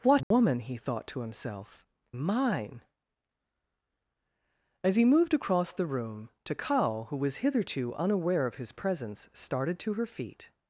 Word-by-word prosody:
What 275 +2 +7
woman!" 220 - +4
he 125 -2 -6
thought 115 -1 -5
to 135 - -6
himself." 105 -4 -8 0.3
Mine!" 155 - -1 2.0
As 190 +3 +4
he 235 - +7
moved 320 +5 +6
across 180 - +1
the 185 - 0
room, 115 -6 -5
Takao, 145 - 0
who 145 - -4
was 140 - -2
hitherto 195 - 0
unaware 175 -4 +2
of 120 - -5
his 125 -4 -8
presence, 140 - -5
started 170 +7 -2
to 215 - -2
her 230 +2 -2
feet. 230 - -11
165 Hz, 140 wpm, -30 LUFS, -, 2.0 s, What